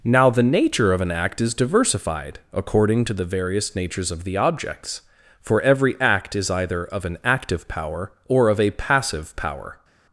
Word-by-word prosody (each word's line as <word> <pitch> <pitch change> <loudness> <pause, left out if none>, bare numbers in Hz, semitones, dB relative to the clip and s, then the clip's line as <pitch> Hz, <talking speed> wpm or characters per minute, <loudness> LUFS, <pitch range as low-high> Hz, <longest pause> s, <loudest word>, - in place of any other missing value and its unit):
Now 130 +2 +6
the 120 0 +3
nature 125 - +3
of 90 - -1
an 90 -2 -2
act 85 +6 -3
is 115 0 0
diversified 105 - 0
according 105 +2 +2
to 115 - -3
the 95 -3 -4
various 95 +3 -3
natures 90 -1 -4
of 85 0 -10
the 95 +1 -5
objects. - - -2 0.4
For 110 -1 +1
every 135 -1 +3
act 105 -5 +2
is 95 -2 -1
either 90 -2 -3
of 100 +1 -8
an 85 -1 -6
active - - 0
power 85 +6 -8
or 130 -3 +4
of 105 +1 +2
a 105 -1 +3
passive 115 - -1
power. - - -8
100 Hz, 180 wpm, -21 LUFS, 90-120 Hz, 0.4 s, Now